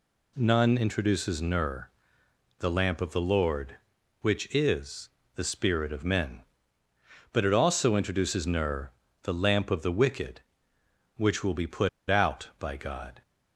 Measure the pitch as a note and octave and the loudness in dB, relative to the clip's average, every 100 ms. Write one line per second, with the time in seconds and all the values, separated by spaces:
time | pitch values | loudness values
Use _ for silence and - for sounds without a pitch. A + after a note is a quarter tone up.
0 | _ _ _ - A2+ A#2 A#2+ A#2+ A2 - | _ _ _ 0 4 6 6 4 2 0
1 | G#2 F#2 - E2 E2+ F2 D2+ C#2+ - _ | 2 0 0 -2 0 0 0 -4 -14 _
2 | _ _ _ _ _ _ F2+ F2 F#2 F2 | _ _ _ _ _ _ -2 2 0 0
3 | F2 F2+ F2 G2+ E2+ D2 C#2 - _ _ | -2 -2 2 2 2 -2 -8 -16 _ _
4 | _ _ G#2+ - - C#3 D3 D2+ C#2 - | _ _ -2 -2 -2 0 0 0 -4 -16
5 | - _ _ - F2 - G2+ E2+ D2+ D2 | -16 _ _ -8 -8 -2 0 0 -2 -4
6 | E2+ F#2 C#2+ A#1+ _ _ _ _ _ _ | -2 -2 -2 -10 _ _ _ _ _ _
7 | _ - _ A#2+ G2 G#2 D#3+ - B2+ G#2 | _ -20 _ 0 4 4 4 2 2 2
8 | G2 F#2 F2 F#2+ D#2+ E2+ D2+ C#2 C#2 _ | 0 -2 0 -2 -2 -2 -2 -4 -8 _
9 | _ _ - F2 G2+ G2+ F#2 F2+ F2+ F2+ | _ _ -6 0 2 2 0 -2 -2 0
10 | C3 - E2+ - _ _ _ _ _ _ | 0 0 -10 -10 _ _ _ _ _ _
11 | _ - G#2+ G2 G2+ F2+ E2+ - F#2+ _ | _ 0 0 0 -4 -2 -6 -2 -2 _
12 | - G2+ F2 C#2+ - _ D2+ C#2 - C2 | 0 2 2 -2 -18 _ -10 -8 -10 -10
13 | - - _ _ _ | -12 -18 _ _ _